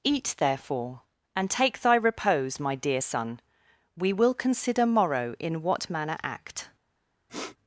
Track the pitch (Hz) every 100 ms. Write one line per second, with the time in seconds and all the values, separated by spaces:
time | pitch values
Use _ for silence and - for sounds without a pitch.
0 | 277 285 - - 143 139 - 131 120 127
1 | _ _ _ 190 190 - 262 - 240 240
2 | 226 - 208 156 131 - 143 135 143 131
3 | - 127 113 120 _ _ _ _ _ -
4 | 190 196 240 254 254 247 - 240 233 226
5 | 180 131 120 - 165 165 165 - - 165
6 | 151 160 - - - - - _ _ _
7 | _ _ _ - - -